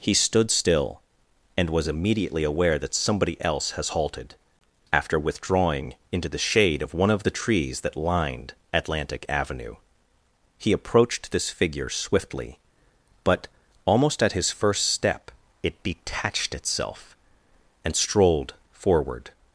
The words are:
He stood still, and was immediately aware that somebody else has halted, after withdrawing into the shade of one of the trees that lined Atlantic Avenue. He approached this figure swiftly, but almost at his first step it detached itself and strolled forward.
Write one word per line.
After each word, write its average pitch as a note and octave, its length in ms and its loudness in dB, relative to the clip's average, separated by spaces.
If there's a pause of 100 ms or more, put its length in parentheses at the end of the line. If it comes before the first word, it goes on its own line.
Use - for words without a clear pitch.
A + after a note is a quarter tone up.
He G#2 140 2
stood A2+ 340 2
still, - 520 2 (540)
and F2 140 2
was D#2+ 180 0
immediately E2 560 0
aware D2+ 360 2
that - 160 -6
somebody F2+ 440 0
else D2+ 320 -2
has - 180 -6
halted, - 440 -4 (580)
after D2+ 280 0
withdrawing D2+ 720 0 (180)
into E2+ 160 -2
the D2 120 -6
shade F2 420 2
of D2+ 140 -6
one F#2+ 160 4
of G2+ 140 0
the F#2 100 0
trees D2 480 0
that - 160 -6
lined D2+ 560 -2 (200)
Atlantic D#2 560 -2
Avenue. C2 460 -4 (800)
He - 140 0
approached - 600 2
this - 180 -2
figure C#2 380 -2
swiftly, - 720 -4 (680)
but - 240 2 (360)
almost B2 380 2
at G#2 100 2
his F2 200 -2
first - 400 0
step - 400 -2 (300)
it - 200 -4
detached - 720 -6
itself - 600 -8 (680)
and - 140 -4
strolled E2+ 580 2 (200)
forward. C2+ 560 0 (240)